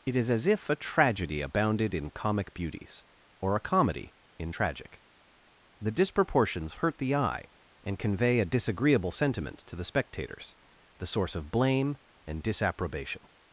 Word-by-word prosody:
It 130 -1 -2
is 125 -1 +2
as 115 -2 +1
if 210 -5 +3
a 150 - +4
tragedy 100 - +2
abounded 110 +8 +1
in 75 -4 -3
comic 105 +2 -2
beauties, 85 -3 -8 0.3
or 95 +2 +1
a - - +2
comedy - - +1 0.2
in 80 0 -6
tragic. 85 - -4 0.8
The 110 +1 -1
disproportions 110 - +2
hurt 165 -2 -1
the 135 +1 0
eye, 145 -2 0 0.4
and 100 0 -5
convey 120 +3 +2
a 110 - +4
disagreeable 125 - +3
sentiment 145 -4 -1
to - - -14
the - - -7
spectators, - - -3 0.4
the - - -6
source - - 0
of 80 -3 -7
blame 135 +3 +2 0.3
and 80 0 -7
disapprobation. - - -2
110 Hz, 150 wpm, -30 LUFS, 90-135 Hz, 0.8 s, a